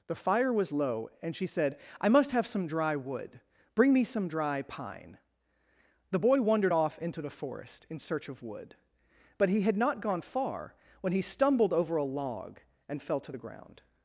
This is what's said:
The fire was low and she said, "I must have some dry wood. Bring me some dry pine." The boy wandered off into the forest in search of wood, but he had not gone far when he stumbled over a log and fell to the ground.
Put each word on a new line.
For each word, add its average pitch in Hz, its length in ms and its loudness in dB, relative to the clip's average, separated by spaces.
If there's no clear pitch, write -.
The 160 80 -4
fire 240 360 0
was 208 200 0
low 127 380 -2
and 165 140 -6
she 190 100 -4
said, 147 320 -2
"I 202 100 2
must 277 220 6
have 247 160 0
some 190 200 -4
dry 156 280 -2
wood. 123 440 -8
Bring 269 180 8
me 262 100 6
some 202 240 -2
dry 147 340 -2
pine." - 560 -12
The 190 80 0
boy 254 220 4
wandered 208 320 4
off 160 280 2
into 165 220 -6
the 143 100 -6
forest 117 600 -12
in 160 80 -10
search - 300 -4
of 131 140 -12
wood, 101 340 -12
but 196 120 4
he 196 140 2
had 196 140 2
not 240 240 0
gone 190 220 -2
far 127 520 -4
when 180 120 -2
he 190 80 2
stumbled 240 520 2
over 165 240 0
a 147 80 0
log 131 560 -6
and 147 140 -6
fell 143 180 -2
to 139 120 -14
the 131 80 -10
ground. 107 440 -16